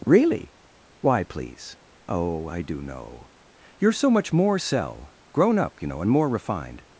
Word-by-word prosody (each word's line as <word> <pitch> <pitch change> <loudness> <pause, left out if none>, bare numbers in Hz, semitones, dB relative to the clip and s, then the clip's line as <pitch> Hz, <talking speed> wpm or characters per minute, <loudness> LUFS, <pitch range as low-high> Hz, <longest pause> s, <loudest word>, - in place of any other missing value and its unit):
"Really? - - +5 0.5
Why, - - +3
please?" 60 -1 -12 0.3
"Oh, 85 -2 -3
I 85 +2 -6
do 80 -4 -8
know. 65 -3 -14 0.5
You're 215 +3 +5
so 265 +5 +3
much 210 -7 +2
more, 190 +4 +4
cell, 190 - -3 0.2
grown 225 -2 +4
up, 185 - -3
you 75 - -5
know, 70 +1 -7
and 100 +5 0
more 150 +2 +4
refined." 85 - -5
85 Hz, 165 wpm, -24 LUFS, -, 0.5 s, Really